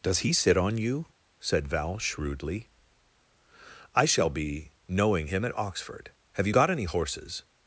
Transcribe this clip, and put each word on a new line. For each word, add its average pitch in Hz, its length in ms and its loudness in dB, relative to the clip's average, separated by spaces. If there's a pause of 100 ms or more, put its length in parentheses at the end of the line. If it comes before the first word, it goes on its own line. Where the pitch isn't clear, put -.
"Does 92 160 2
he 131 140 2
sit 90 240 4
on 101 200 2
you?" 123 300 -2 (320)
said 76 280 0
Val 80 300 -2
shrewdly. 76 720 -6 (1200)
"I 131 120 6
shall 92 240 4
be 76 420 -6 (160)
knowing 92 400 2
him 95 180 -2
at - 120 -6
Oxford. - 540 -8 (220)
Have 95 140 0
you 107 60 0
got 127 200 6
any 147 140 -2
horses?" - 600 -4 (220)